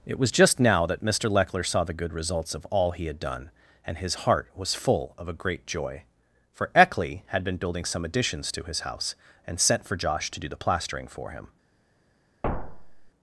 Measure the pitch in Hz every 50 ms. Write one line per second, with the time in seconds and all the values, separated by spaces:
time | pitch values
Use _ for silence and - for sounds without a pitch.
0 | _ - 110 - 131 117 - - 185 - - - 123 113 101 85 85 85 87 -
1 | 104 107 104 - - 110 101 98 95 - - 92 87 - - 98 85 87 85 80
2 | 85 82 80 82 80 80 87 82 82 - - 82 - - 104 98 90 87 85 -
3 | 82 80 73 76 - 71 64 64 65 82 _ _ _ _ _ _ _ - 90 82
4 | 95 90 - - - 127 104 76 - _ _ 90 95 - - - - 139 113 80
5 | 65 65 - - 87 85 85 - - 95 87 - _ - - 85 71 65 67 69
6 | - _ _ _ _ _ _ _ _ _ _ - 104 - _ 165 185 180 - -
7 | 90 67 73 95 _ - - 95 92 98 92 87 95 90 87 87 85 - - 92
8 | 82 82 - 123 120 - - 73 69 - - - - - 76 - - 67 58 -
9 | - - - _ _ - _ _ _ - - 92 - - 120 117 - - 101 85
10 | - 78 76 76 - - - - 87 73 - - - 113 90 87 - - - 67
11 | 64 60 - - 58 50 - 57 50 - _ _ _ _ _ _ _ _ _ _
12 | _ _ _ _ _ _ _ _ - - - - - - - - - - - -
13 | - - _ _